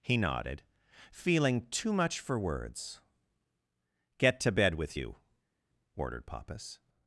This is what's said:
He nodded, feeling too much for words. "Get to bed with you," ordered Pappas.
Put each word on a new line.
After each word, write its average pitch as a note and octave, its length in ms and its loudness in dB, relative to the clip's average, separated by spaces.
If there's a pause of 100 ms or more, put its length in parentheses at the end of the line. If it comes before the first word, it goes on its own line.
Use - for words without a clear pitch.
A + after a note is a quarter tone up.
He B2 160 2
nodded, C#2 460 -2 (480)
feeling C#3 560 2
too - 260 -2
much F3 260 0
for B2+ 200 -4
words. C2 600 -6 (1160)
"Get B2+ 240 4
to A#2+ 100 4
bed F#2+ 220 4
with D#2+ 240 -4
you," A#1+ 220 -6 (800)
ordered A#1+ 300 -6
Pappas. - 540 -12 (260)